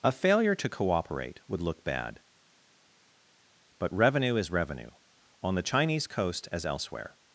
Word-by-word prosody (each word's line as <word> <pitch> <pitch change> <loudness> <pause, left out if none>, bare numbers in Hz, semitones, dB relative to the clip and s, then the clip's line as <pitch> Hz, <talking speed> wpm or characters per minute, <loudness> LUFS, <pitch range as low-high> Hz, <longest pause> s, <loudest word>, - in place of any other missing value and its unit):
A 130 - +6
failure 200 - +5
to - - -2
cooperate 85 -9 -2
would 95 -2 -4
look 85 -2 -4
bad; 65 -1 -4 1.6
but - - -2
revenue 125 +3 +4
is 100 -7 0
revenue, 80 -8 -3 0.5
on 95 +1 0
the 90 - 0
Chinese 155 +3 +2
Coast 95 -6 -3
as - - -4
elsewhere. - - -6
95 Hz, 140 wpm, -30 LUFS, 85-135 Hz, 1.6 s, A